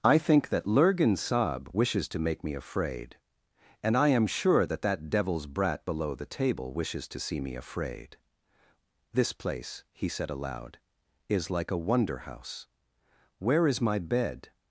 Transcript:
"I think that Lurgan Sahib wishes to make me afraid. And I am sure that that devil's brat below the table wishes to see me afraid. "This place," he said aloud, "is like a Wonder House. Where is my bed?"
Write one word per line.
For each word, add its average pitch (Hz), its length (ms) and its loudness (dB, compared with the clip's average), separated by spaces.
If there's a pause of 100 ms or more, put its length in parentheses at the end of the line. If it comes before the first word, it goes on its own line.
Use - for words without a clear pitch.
"I 135 140 6
think 151 320 4
that 95 160 -2
Lurgan 143 500 4
Sahib 80 580 -2
wishes 104 360 0
to - 100 -4
make 80 240 -2
me 76 120 -2
afraid. 67 640 -6 (680)
And 113 140 2
I 143 120 4
am 120 180 4
sure 139 380 4
that - 180 -4
that 85 260 -2
devil's 90 380 0
brat 78 380 0
below 78 300 -2
the 73 100 -8
table 78 480 -4
wishes 78 360 -4
to - 100 -10
see - 200 -4
me 67 160 -4
afraid. 62 640 -8 (960)
"This 120 200 2
place," - 580 -6
he - 160 -2
said 82 220 -4
aloud, 67 480 -8 (500)
"is 95 220 0
like 85 220 -2
a 92 60 0
Wonder 85 420 2
House. - 480 -14 (720)
Where 151 280 4
is 123 140 2
my 107 180 2
bed?" 87 500 -2 (200)